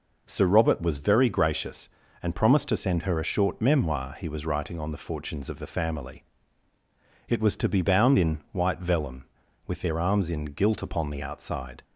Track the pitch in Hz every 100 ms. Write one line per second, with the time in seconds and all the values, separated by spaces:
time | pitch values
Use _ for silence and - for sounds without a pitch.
0 | _ _ - - 92 104 120 - 82 71
1 | 87 110 127 98 80 78 78 - - _
2 | _ _ 87 - 117 143 - 104 95 87
3 | 95 82 78 - 98 - 113 151 85 71
4 | 67 - 82 76 78 76 76 85 78 76
5 | - 78 - 78 69 - 76 - 82 78
6 | 64 67 _ _ _ _ _ _ _ _
7 | _ _ _ 113 107 - 104 95 90 92
8 | 123 127 82 78 _ 92 90 87 87 85
9 | 71 65 - _ _ _ - 90 87 80
10 | 90 104 85 76 76 73 104 107 92 85
11 | 76 71 69 76 - 73 64 64 _